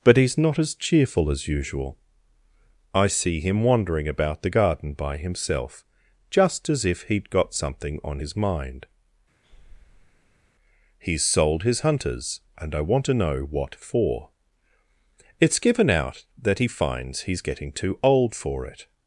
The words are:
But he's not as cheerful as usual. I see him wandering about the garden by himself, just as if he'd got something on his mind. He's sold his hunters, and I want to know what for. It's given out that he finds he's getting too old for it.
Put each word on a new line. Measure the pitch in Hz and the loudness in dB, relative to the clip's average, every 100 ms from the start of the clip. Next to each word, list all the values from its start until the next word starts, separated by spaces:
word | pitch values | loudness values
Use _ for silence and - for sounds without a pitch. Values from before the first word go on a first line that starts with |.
But | 127 120 | 8 8
he's | 131 - | 4 2
not | 160 151 | 0 0
as | 151 | -2
cheerful | - - 165 135 - 73 | -4 2 2 4 2 0
as | 69 - | -2 -2
usual. | 73 67 69 67 - _ _ _ _ _ _ _ _ _ | -4 -4 -8 -8 -12 _ _ _ _ _ _ _ _ _
I | 95 98 | 2 2
see | - 90 82 | 2 -2 -2
him | 92 104 | 0 2
wandering | 117 123 90 80 76 | 4 2 2 -2 -2
about | 71 76 76 | -2 -2 -2
the | 92 | 0
garden | 113 98 78 76 | 2 2 2 -6
by | 71 71 73 | -6 -6 -4
himself, | 90 90 - 73 62 - _ _ _ _ _ | -6 -6 -4 -4 -4 -12 _ _ _ _ _
just | - 185 - - | 2 2 0 -4
as | 143 98 | 0 0
if | 87 | -2
he'd | - 104 - | -2 -4 0
got | 95 - | -2 0
something | - 73 - 73 76 | -4 -6 -6 -8 -6
on | 73 | -8
his | 69 76 104 | -8 -6 -2
mind. | 104 82 65 64 - _ _ _ _ _ _ - - - - - _ _ _ _ _ _ _ _ _ _ | -2 -2 -6 -12 -20 _ _ _ _ _ _ -20 -20 -20 -20 -20 _ _ _ _ _ _ _ _ _ _
He's | - 78 | -4 -2
sold | - - 78 80 | 2 2 2 2
his | 107 120 | 0 0
hunters, | 156 147 - 62 - - _ - | 0 0 -4 -6 -10 -12 _ -12
and | 80 | -6
I | 76 | -4
want | 76 131 135 | 0 0 2
to | |
know | 127 82 67 71 | 0 0 -2 -4
what | 73 69 | -4 -6
for. | - - 123 90 58 - _ _ _ _ _ _ _ _ _ _ _ | -10 -4 0 0 -2 -8 _ _ _ _ _ _ _ _ _ _ _
It's | 156 - | 2 4
given | 233 240 180 | 2 4 4
out | 82 65 - _ - | 2 0 -8 _ -4
that | 107 98 | 0 0
he | 123 | -2
finds | - 76 62 64 67 | 0 -2 -2 -8 -8
he's | - 90 | -6 -4
getting | - - 73 | -4 -6 -8
too | - 92 - | -6 -4 0
old | 135 135 120 | 4 4 2
for | - - 67 | -4 -6 -6
it. | 64 - - _ | -8 -14 -20 _